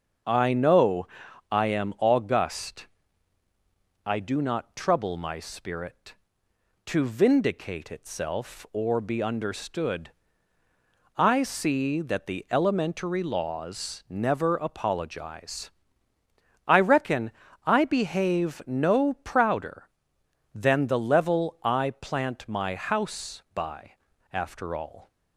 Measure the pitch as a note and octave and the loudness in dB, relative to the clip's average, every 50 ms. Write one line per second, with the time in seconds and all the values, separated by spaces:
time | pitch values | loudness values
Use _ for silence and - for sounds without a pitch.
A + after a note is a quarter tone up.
0 | _ _ _ _ _ A2 A#2 B2 B2 B2+ B2+ B2 C3 D3+ F3 F3+ C3+ G#2 F#2 F2+ | _ _ _ _ _ 0 2 2 4 4 2 4 4 6 8 8 6 6 2 -2
1 | F#2 _ - - - - - - _ _ G#2 G#2 A2 G#2+ G#2 G#2 G2+ G2+ G2+ - | -6 _ -16 -20 -20 -20 -20 -20 _ _ 0 0 2 2 0 -2 -2 -4 -4 2
2 | A2 A2+ A#2+ B2+ A2 G2+ B2+ A2+ F2 D#2 - - - - - - - _ _ _ | 4 4 4 4 2 0 0 0 0 0 -4 -10 -12 -12 -16 -18 -20 _ _ _
3 | _ _ _ _ _ _ _ _ _ _ _ _ _ _ _ _ _ _ _ _ | _ _ _ _ _ _ _ _ _ _ _ _ _ _ _ _ _ _ _ _
4 | _ G#2 G#2 G#2+ G2 F#2 C3 D3 D3 C3 A#2+ A2+ - _ _ - - - F3+ C#3+ | _ -4 -4 -2 -2 -4 -4 -4 -2 -2 -4 -4 -6 _ _ -4 2 2 2 2
5 | A2 F#2+ F2 E2+ E2+ E2 D#2+ E2 - - - - _ F2+ F2 E2+ F2 E2 _ _ | 2 -4 -4 -6 -6 -8 -8 -10 -12 -14 -16 -12 _ -8 -6 -6 -8 -10 _ _
6 | _ - - _ _ _ _ _ _ _ _ _ _ _ _ _ _ - - D#3+ | _ -20 -20 _ _ _ _ _ _ _ _ _ _ _ _ _ _ -2 0 0
7 | C#3 B2 A2 A#2+ F#3 B3 C#4 C#4 G#3+ A#2+ G2 - - - F2+ D#2+ D#2+ - E2+ - | 0 0 2 4 4 6 6 6 4 2 -2 -2 -10 -10 -10 -10 -10 -12 -14 -14
8 | _ - - - E2+ D#2 E2+ G#2 A#2+ - - - - _ - G#2+ A2 A2+ A#2 A#2 | _ -14 -8 -6 -4 -4 -4 -4 -6 -8 -16 -20 -20 _ -6 -2 0 0 0 0
9 | G#2+ G2 A#2 A#2 G#2+ A2 A#2 A2+ G#2+ G2+ G2 - - - - E3+ E3 B2+ F#2+ E2+ | 0 -2 -4 -2 -2 -2 -2 -2 -4 -4 -6 -6 -12 -10 -6 -4 -2 -2 -4 -4
10 | D#2+ - _ _ _ _ _ _ _ _ _ _ _ _ _ _ _ _ _ _ | -8 -14 _ _ _ _ _ _ _ _ _ _ _ _ _ _ _ _ _ _
11 | _ _ _ - D#3 G#3+ B3 C#4 C4+ - - - - D#3+ C#3 C3+ C3+ C#3 C#3+ D#3+ | _ _ _ 2 4 4 4 2 0 -2 -6 -2 -2 0 0 0 0 -2 -2 -4
12 | E3 C3 G2+ F#2+ _ - F#2 F#2+ - _ A#2+ C#3 E3+ G3 G3+ F#3 D#3 E3 E3 - | -2 -2 -4 -4 _ -6 -8 -8 -4 _ 0 2 2 2 0 0 -2 -2 -4 -6
13 | F#3 F3 F3+ F#3 F3+ D#3 G#2 F2+ E2 E2 D#2+ D#2+ D#2+ E2+ G2+ - - - - - | -6 -4 -4 -4 -4 -2 -4 -4 -4 -4 -6 -6 -8 -10 -10 -10 -10 -10 -12 -14
14 | _ _ F2+ G2 A2+ B2+ C#3+ C#3 D#3+ E3 E3+ D#3+ D#3 D3+ _ - - G#2+ F#2+ F2 | _ _ -6 -2 0 0 0 2 2 0 0 0 -4 -8 _ -4 -2 -2 0 -2
15 | E2 D#2+ - D#2 D#2+ D#2+ D#2+ E2 - - - - - - _ _ _ _ _ _ | -4 -8 -10 -12 -12 -12 -12 -14 -14 -14 -14 -14 -14 -16 _ _ _ _ _ _
16 | _ _ _ _ _ _ _ _ _ _ _ _ _ - D#3+ F#3 F#3+ F#3+ C#4 D4+ | _ _ _ _ _ _ _ _ _ _ _ _ _ 6 6 6 8 6 4 4
17 | - - D#3+ B2 A2+ A2+ _ _ - - - _ _ D#3+ A3 C4 D#4+ C4 C#4+ B3+ | 4 0 -2 -2 -2 -4 _ _ -20 -20 -20 _ _ 2 4 4 4 2 2 0
18 | A3 D#3+ D#3+ F#3+ F#3+ F#3 F3 F3 F3 E3 D3 - - C3 B2+ C3 D3 E3+ G3+ B3+ | 0 0 0 0 2 2 2 2 0 -2 -4 -8 -8 -4 -2 0 4 4 4 4
19 | C#4+ C#4+ C4 _ _ - - C4 A#3 A3 F3+ A2 - - - - - _ _ _ | 4 0 -2 _ _ 0 2 4 4 4 2 -2 -4 -10 -14 -16 -20 _ _ _
20 | _ _ _ _ _ _ _ _ _ _ _ A2+ G2+ C3+ C3+ C#3+ C#3+ A#2 C3 A#2+ | _ _ _ _ _ _ _ _ _ _ _ 2 4 4 4 4 4 2 0 0
21 | A2+ A2+ C#3 E3 E3 F3 E3+ E3 E3 D#3+ - _ - A#2 A#2+ C3 C3+ C#3 C#3 _ | 2 4 4 4 4 4 0 0 0 -4 -6 _ 0 0 2 2 0 -2 -4 _
22 | - - D3+ C3+ C3 C3 B2 - - - G#2+ G2+ G2 F#2+ F#2 F#2+ - - G#3+ G#3+ | -10 -6 -4 -2 -2 -4 -6 -8 -10 -6 -4 -2 -2 -2 -4 -6 -2 -2 0 0
23 | G#3+ - - - - - - - _ _ _ F#2+ E2 D#2 D2+ - - - _ _ | -2 -4 -6 -12 -12 -12 -14 -16 _ _ _ -6 -6 -6 -8 -12 -16 -20 _ _
24 | _ _ _ _ _ _ - F#2 F2 - - - F#2+ E2+ E2 D#2 D#2+ - - - | _ _ _ _ _ _ -4 -4 -4 -4 -8 -10 -8 -6 -6 -6 -6 -10 -14 -20
25 | - _ _ _ _ _ _ | -20 _ _ _ _ _ _